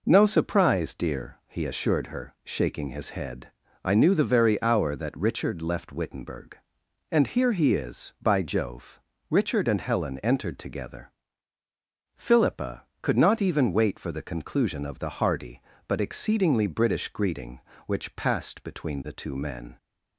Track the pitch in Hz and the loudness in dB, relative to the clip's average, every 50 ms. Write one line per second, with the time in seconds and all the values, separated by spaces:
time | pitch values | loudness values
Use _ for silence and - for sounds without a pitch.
0 | _ - 160 196 214 208 - 160 - - - 208 185 147 107 92 82 - - - | _ 6 6 6 6 6 4 2 2 4 2 2 4 4 2 2 0 -4 -2 -2
1 | 92 80 73 65 58 60 - _ _ _ - 90 78 69 65 - - 117 92 78 | -2 -2 0 -2 -6 -10 -14 _ _ _ -6 -4 -4 -4 -4 -2 0 0 0 0
2 | 65 64 76 69 62 - _ _ _ - - - 101 82 - 82 73 67 64 71 | -2 -6 -10 -10 -10 -12 _ _ _ -12 -2 -2 -2 -2 0 -4 -6 -6 -6 -8
3 | 76 - - 90 76 65 62 62 - - _ _ _ _ _ _ _ 92 101 107 | -10 -8 -8 -8 -8 -8 -8 -12 -16 -20 _ _ _ _ _ _ _ 2 4 6
4 | 135 180 196 156 143 101 123 120 117 113 107 - - 117 117 107 85 73 73 67 | 6 6 4 4 2 2 4 4 4 4 2 2 0 0 2 2 2 0 -2 -4
5 | 78 76 - - 87 113 - - - 131 104 80 80 82 85 85 - - 71 76 | -6 -8 -4 -2 -2 -2 -2 -2 -4 -4 -4 -4 -2 -2 -2 -2 -4 -8 -6 -6
6 | 82 71 - 69 - - 65 57 50 - - _ _ _ _ _ _ _ _ _ | -6 -6 -6 -10 -10 -10 -12 -14 -14 -18 -20 _ _ _ _ _ _ _ _ _
7 | _ _ 165 156 143 - - 247 254 247 220 175 156 131 101 76 65 62 58 - | _ _ 2 2 2 4 2 2 2 2 2 2 2 2 2 2 -2 -6 -10 -12
8 | - - _ _ - 113 101 98 87 73 - 92 69 60 60 64 - - - _ | -14 -14 _ _ 2 2 2 2 0 0 -2 -2 -2 -2 -8 -14 -16 -20 -20 _
9 | _ _ _ _ _ _ 147 190 208 - - 220 151 123 107 95 - 127 120 98 | _ _ _ _ _ _ 0 0 0 2 -2 0 2 2 0 0 0 0 0 0
10 | 80 69 67 67 - 117 135 127 - 92 71 - - 69 60 69 64 60 65 58 | 0 -2 -6 -2 0 0 0 2 0 -6 -8 -8 -12 -10 -8 -8 -8 -8 -10 -14
11 | - - _ _ _ _ _ _ _ _ _ _ _ _ _ _ _ _ _ _ | -16 -16 _ _ _ _ _ _ _ _ _ _ _ _ _ _ _ _ _ _
12 | _ _ _ _ - - 233 240 185 104 - - 71 62 60 58 - _ _ _ | _ _ _ _ 2 4 4 6 6 2 0 -4 -8 -8 -8 -12 -16 _ _ _
13 | - - - 113 151 190 226 220 202 190 143 147 131 104 85 107 113 104 - - | -2 2 4 6 6 4 4 2 0 0 2 2 2 4 4 4 2 2 0 -2
14 | - 90 76 78 - - 80 82 - - - 143 123 90 - 71 71 71 69 - | -6 -6 -6 -6 -6 -4 -6 -4 -4 -2 0 0 0 0 0 -4 -4 -6 -6 -6
15 | 80 76 - - 117 98 82 69 - 62 64 - _ _ - _ _ - 104 87 | -6 -6 -2 0 0 0 2 0 -4 -12 -14 -18 _ _ -20 _ _ -4 -2 -2
16 | 104 - - - - - 220 214 196 165 135 110 107 95 76 - 117 113 92 87 | -2 -4 -4 -4 -2 0 0 2 2 2 4 2 2 0 2 2 2 2 2 -2
17 | - - _ - 104 95 80 - 62 58 64 64 _ _ - - - - 101 - | -4 -8 _ 0 0 0 0 -4 -8 -12 -14 -16 _ _ -20 -18 -4 -4 -4 -4
18 | - - _ - - 135 117 85 - - - - _ 82 - - - 82 73 69 | -4 -10 _ -4 0 0 0 0 -4 -8 -12 -10 _ -12 -12 -6 -6 -4 -4 -4
19 | 67 73 71 - - 78 67 69 71 73 64 60 60 60 62 _ _ _ _ _ | -6 -8 -10 -8 -8 -6 -4 -4 -4 -6 -6 -8 -12 -14 -16 _ _ _ _ _
20 | _ _ _ | _ _ _